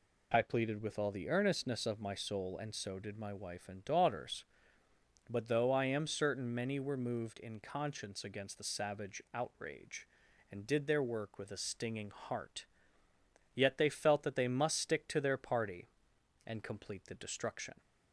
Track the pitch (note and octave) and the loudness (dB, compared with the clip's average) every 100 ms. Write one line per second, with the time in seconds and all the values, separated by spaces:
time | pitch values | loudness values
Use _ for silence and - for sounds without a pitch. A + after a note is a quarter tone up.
0 | _ _ _ A#2 A2 A#2+ A2+ G#2 A2 - | _ _ _ 2 4 0 0 -2 -4 -2
1 | G#2 G2 D#2+ F3 G#3 D#3+ - A#2 A2+ G#2+ | -2 -2 0 2 2 0 -2 -2 -2 -2
2 | G2+ F#2+ - G2+ F#2 F2+ G#2+ - G2+ F#2+ | -4 -4 -4 -2 -2 -6 -8 -6 -6 -6
3 | G#2 G#2 G#2 G2+ F#2 F2 - F#2+ - D#3+ | -8 -8 -8 -6 -8 -10 -10 -10 0 4
4 | F3 F2+ B1 - - _ _ _ _ _ | 4 2 -6 -10 -12 _ _ _ _ _
5 | _ _ - A#2+ A2+ A#2 B2 C3 C3 C#3 | _ _ -2 -2 2 4 6 4 4 2
6 | D#3 - D3 C3 A#2+ A#2+ B2 C#3 C3+ C3+ | 0 2 2 2 0 0 0 -2 -2 0
7 | A#2+ A#2+ A2+ - A2+ A2 - C#3+ D3 C#3+ | 0 0 -2 -6 -10 -10 -6 -2 -2 -4
8 | G#2 G2 G#2+ G2+ G2 - - - G#2 G2+ | -8 -8 -6 -6 -8 -8 -6 -2 -2 -2
9 | G2+ - - A#2+ B2 _ D#2 C2 - - | -6 -8 -8 -4 -4 _ -8 -8 -12 -12
10 | - _ - - _ G2+ G#2+ D3 C#3+ D3+ | -12 _ -20 -20 _ -10 0 0 4 2
11 | B2+ A2+ G#2 - G2 G2 - - A#2 A2 | 2 -2 -4 -8 -8 -4 -4 -2 -2 -2
12 | G#2 - - A#2+ D2 - - _ - _ | -6 -10 -4 -4 -4 -12 -14 _ -20 _
13 | _ _ _ _ _ - C3+ - D3+ - | _ _ _ _ _ 4 4 6 2 6
14 | D#3 D3 D3 C3 B2 B2+ D#3 - - D#3 | 6 6 4 2 2 4 4 2 2 0
15 | - D#3 C#3 C3+ - B2 G#2 F2 - _ | 2 2 2 0 2 2 2 -4 -14 _
16 | _ _ _ _ - A2+ - G#2+ - G2 | _ _ _ _ -8 -6 -6 -8 -8 -10
17 | - G#2 - - A2 - - - _ _ | -10 -12 -8 -2 -2 -2 -10 -12 _ _
18 | _ | _